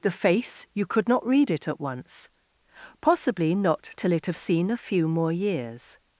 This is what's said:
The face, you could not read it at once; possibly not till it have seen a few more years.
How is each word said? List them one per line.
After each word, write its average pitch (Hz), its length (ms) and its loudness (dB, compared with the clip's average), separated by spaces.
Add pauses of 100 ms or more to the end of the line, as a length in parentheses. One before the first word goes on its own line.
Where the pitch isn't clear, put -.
The 196 100 0
face, - 600 0
you 202 140 -2
could 214 200 0
not - 180 2
read 269 260 4
it 156 160 -2
at 156 120 -4
once; 131 500 -8 (720)
possibly 175 520 2
not 190 440 0
till 180 160 2
it 160 140 0
have 170 120 -2
seen 180 340 0
a 240 60 0
few 170 320 0
more 165 240 0
years. 156 680 -4 (220)